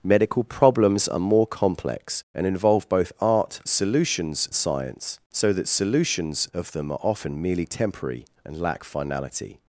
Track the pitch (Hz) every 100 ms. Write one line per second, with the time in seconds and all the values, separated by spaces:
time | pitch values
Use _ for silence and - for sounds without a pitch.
0 | 95 104 107 - 113 - 135 120 104 101
1 | - 82 95 107 110 - 98 82 69 57
2 | - - _ - 92 92 104 107 - 95
3 | 87 - 110 110 - - - - 101 135
4 | 170 - 80 73 - - 82 69 65 -
5 | - - _ - 107 92 - - 98 139
6 | 165 - 80 73 - 87 87 80 73 73
7 | 101 107 - 73 87 90 82 - 110 -
8 | 67 62 - _ - 78 85 71 - 73
9 | 71 69 69 - 50 - _